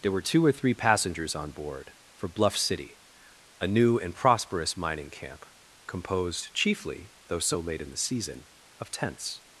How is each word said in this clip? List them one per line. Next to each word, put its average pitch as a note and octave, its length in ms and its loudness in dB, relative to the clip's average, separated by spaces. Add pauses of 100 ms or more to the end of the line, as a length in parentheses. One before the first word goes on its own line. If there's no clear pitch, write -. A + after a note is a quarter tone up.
There G2+ 100 0
were F#2+ 120 -2
two E3 200 4
or D#3 80 6
three B2+ 220 2
passengers F2+ 640 2
on D2+ 160 -6
board C#2+ 420 -10 (220)
for - 120 -6
Bluff G2+ 300 2
City, - 440 -4 (580)
a F2+ 80 0
new A#2 320 6
and F2 160 -6
prosperous A2 600 2
mining D2+ 360 -4
camp, - 340 -14 (400)
composed F2+ 720 -4
chiefly, - 580 -2 (140)
though E2+ 100 -2
so F2 220 0
late E2 240 -4
in C#2+ 80 -12
the C2 60 -10
season, C#2+ 500 -4 (320)
of - 100 -8
tents. - 520 -8 (180)